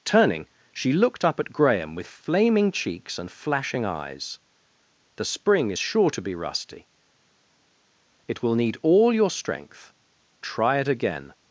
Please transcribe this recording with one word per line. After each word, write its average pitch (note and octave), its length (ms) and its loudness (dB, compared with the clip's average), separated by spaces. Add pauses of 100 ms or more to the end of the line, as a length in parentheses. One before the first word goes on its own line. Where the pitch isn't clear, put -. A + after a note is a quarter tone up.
Turning, B2 420 4 (240)
she - 220 -2
looked G3 300 2
up D#3+ 160 0
at - 140 -6
Graham F#2+ 420 2
with F2 120 -8
flaming G#3 640 2
cheeks - 480 -6
and F2+ 100 -8
flashing C#3 560 -4
eyes. D2 540 -8 (800)
"The G#2 80 -4
spring F3 440 0
is F#2 100 -4
sure G3 340 2
to - 120 -8
be F#2 140 -6
rusty. D#2+ 500 -8 (1400)
It A#2 140 -6
will A#2 140 2
need A#2 260 0
all G#3 320 4
your G#3+ 160 2
strength. - 640 -10 (480)
Try B2+ 380 0
it C#3 80 -2
again." F2 440 -2 (180)